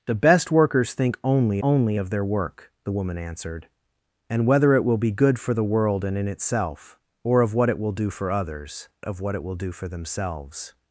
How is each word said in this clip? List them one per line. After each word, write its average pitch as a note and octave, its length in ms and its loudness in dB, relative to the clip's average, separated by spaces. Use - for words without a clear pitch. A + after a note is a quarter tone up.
The A#2 80 0
best D#3+ 360 4
workers D3 440 4
think B2+ 280 0
only A#2+ 380 2
only B2 360 2
of F#2+ 140 -4
their G2+ 140 0
work," G2 460 -4
the G2+ 80 -4
woman F#2 240 -4
answered," E2 520 -10
and A#2 160 2
whether C#3 280 6
it B2 100 2
will A#2 140 2
be A2 120 0
good C3 280 2
for B2 160 -4
the A2 100 0
world G#2 400 0
and G2 100 -2
in G2+ 140 -2
itself, G2 680 -6
or B2 160 4
of A2 140 0
what A#2+ 160 2
it F#2+ 80 -2
will G#2+ 140 -4
do G#2 180 -2
for F#2 200 -6
others, D#2+ 600 -6
of F#2+ 160 -8
what G2 160 -4
it D2+ 80 -6
will F#2 120 -6
do F2+ 140 -6
for F2+ 180 -10
themselves." E2+ 840 -10